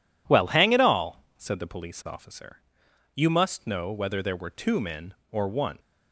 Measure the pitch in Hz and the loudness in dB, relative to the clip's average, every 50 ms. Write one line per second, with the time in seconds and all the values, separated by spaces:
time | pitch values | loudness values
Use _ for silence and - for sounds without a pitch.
0 | _ _ _ _ _ - 147 113 90 - - 156 185 214 240 254 262 208 120 92 | _ _ _ _ _ 4 6 6 6 4 4 4 6 6 6 6 6 4 4 2
1 | 82 82 - - _ _ _ _ - - 104 90 87 82 - 92 85 85 85 - | 0 -6 -10 -16 _ _ _ _ -8 -6 -6 -6 -6 -10 -8 -10 -10 -10 -12 -12
2 | - - - - - - - - - - - _ _ _ _ _ _ _ _ _ | -12 -12 -12 -12 -16 -18 -18 -18 -18 -18 -20 _ _ _ _ _ _ _ _ _
3 | _ _ _ 135 151 165 165 170 185 185 - - _ 110 101 90 85 95 110 101 | _ _ _ 0 0 2 4 2 2 0 -2 -10 _ -4 -4 -4 -4 -6 -4 -4
4 | 101 98 101 98 95 98 92 87 85 87 _ - - 226 233 185 107 85 78 78 | -4 -2 -2 -2 -2 -2 -4 -4 -6 -12 _ -6 -4 -2 -2 -2 -2 -4 -8 -10
5 | 85 92 - _ _ _ - 107 101 98 104 135 143 90 71 - _ _ _ _ | -12 -14 -18 _ _ _ -4 -2 -2 -2 -2 -2 -4 -4 -6 -12 _ _ _ _
6 | _ _ | _ _